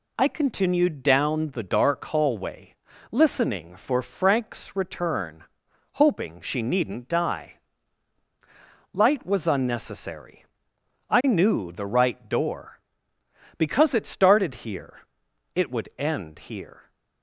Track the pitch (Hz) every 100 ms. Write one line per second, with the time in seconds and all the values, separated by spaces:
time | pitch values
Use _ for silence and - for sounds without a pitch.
0 | _ - 285 - 285 - 185 180 180 147
1 | 139 135 147 156 156 123 98 107 127 135
2 | - 156 147 110 90 - - _ _ -
3 | - 226 302 - 165 95 85 92 - 127
4 | - - 185 214 - - - 196 180 -
5 | 175 123 82 80 - _ _ _ _ -
6 | 302 208 85 85 - 123 113 190 107 107
7 | 123 170 165 85 73 _ _ _ _ _
8 | _ _ _ _ _ - - _ _ 180
9 | 226 294 170 196 165 139 127 120 - -
10 | - 80 60 - _ _ _ _ _ _
11 | _ 220 277 180 202 147 87 85 101 120
12 | 127 - 104 117 151 76 - - _ _
13 | _ _ _ _ - _ 156 - 302 240
14 | - - 190 208 175 117 113 92 - -
15 | _ _ _ _ _ - 170 123 - -
16 | 147 143 80 78 - 107 85 - _ _
17 | _ _